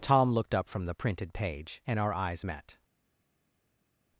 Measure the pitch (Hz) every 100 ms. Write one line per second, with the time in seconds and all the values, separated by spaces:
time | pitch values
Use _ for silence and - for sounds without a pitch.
0 | - 135 127 113 - 101 90 104 87 85
1 | 120 90 87 - 98 73 78 - - 107
2 | 104 90 92 98 95 73 - - _ _
3 | _ _ _ _ _ _ _ _ _ _
4 | _